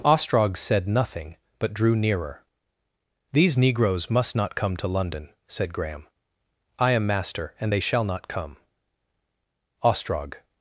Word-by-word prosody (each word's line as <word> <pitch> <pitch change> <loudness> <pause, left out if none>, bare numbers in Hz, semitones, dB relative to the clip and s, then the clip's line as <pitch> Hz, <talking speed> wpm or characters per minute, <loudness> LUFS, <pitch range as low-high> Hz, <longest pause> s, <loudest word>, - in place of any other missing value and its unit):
Ostrog 120 -10 +4
said 100 -1 +3
nothing, 85 -8 -2 0.2
but 105 - -3
drew 115 +1 +3
nearer. 110 -5 -2 0.9
"These 160 +2 +6
negroes 115 -9 +2
must 120 0 +2
not 105 - -2
come 100 -3 -2
to 95 - -3
London," 90 -5 -4 0.2
said - - -3
Graham. 75 -1 -7 0.7
"I 125 0 +3
am 115 -4 +2
Master 100 -2 -2
and 110 -1 -2
they 100 - +2
shall 115 +5 +1
not 95 -2 -6
come." - - -8 1.3
Ostrog - - 0
105 Hz, 135 wpm, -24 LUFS, 90-120 Hz, 1.3 s, These